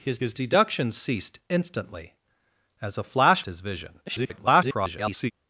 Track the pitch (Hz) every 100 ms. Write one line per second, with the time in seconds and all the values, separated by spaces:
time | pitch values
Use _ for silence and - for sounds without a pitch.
0 | - 120 123 - 127 120 110 - 123 -
1 | - 110 - - _ 175 170 - 92 92
2 | - _ _ _ _ _ _ _ 104 104
3 | - 131 143 - - 85 98 90 82 -
4 | - - 127 104 117 160 135 117 95 -
5 | 104 98 123 _